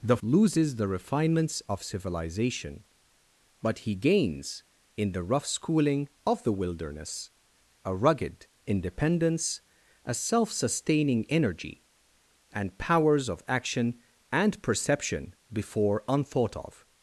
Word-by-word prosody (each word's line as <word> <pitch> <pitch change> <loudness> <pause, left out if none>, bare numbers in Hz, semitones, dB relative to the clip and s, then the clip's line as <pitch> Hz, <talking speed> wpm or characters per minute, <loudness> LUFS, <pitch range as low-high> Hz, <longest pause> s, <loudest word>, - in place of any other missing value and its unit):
The 120 +2 +4
loses 160 - +4
the 105 -3 0
refinements 155 - +1
of 100 -1 -4
civilization, 90 -2 -4 0.8
but 110 0 -1
he 110 -5 -3
gains, 90 - +1 0.3
in 105 -3 -1
the 90 -1 -4
rough 135 +11 0
schooling 145 -3 +1 0.2
of 235 0 +1
the 115 - +2
wilderness, 85 -6 -6 0.6
a 95 -1 -3
rugged 145 +7 +1 0.2
independence, 165 - +1 0.4
a - - -3
self 230 -2 +2
sustaining 150 - +2
energy, 145 - -1 0.7
and 95 -2 -5
powers 155 -5 +4
of - - -5
action 120 -2 0 0.3
and 205 +3 +2
perception 115 -6 0 0.2
before 105 0 0
unthought 135 -5 +1
of. - - -14
125 Hz, 115 wpm, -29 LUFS, 100-155 Hz, 0.8 s, The